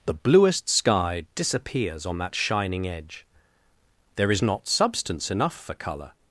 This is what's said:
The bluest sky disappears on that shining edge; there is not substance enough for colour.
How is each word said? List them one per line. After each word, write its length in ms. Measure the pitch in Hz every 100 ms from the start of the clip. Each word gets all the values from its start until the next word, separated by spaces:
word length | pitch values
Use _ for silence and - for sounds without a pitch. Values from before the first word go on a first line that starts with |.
The 80 | -
bluest 520 | 80 120 180 190 175 -
sky 580 | - - 101 87 87 78
disappears 680 | - 170 131 - 135 98 80
on 120 | 87 87
that 160 | 90
shining 540 | - - 107 98 92 92
edge; 400 | 85 78 - _ _ _ _ _ _ _ _ _
there 160 | - 101
is 100 | 104
not 260 | 113 95 -
substance 640 | - 226 - - 80 -
enough 240 | 98 160
for 220 | - -
colour. 380 | - - 73 71 _ _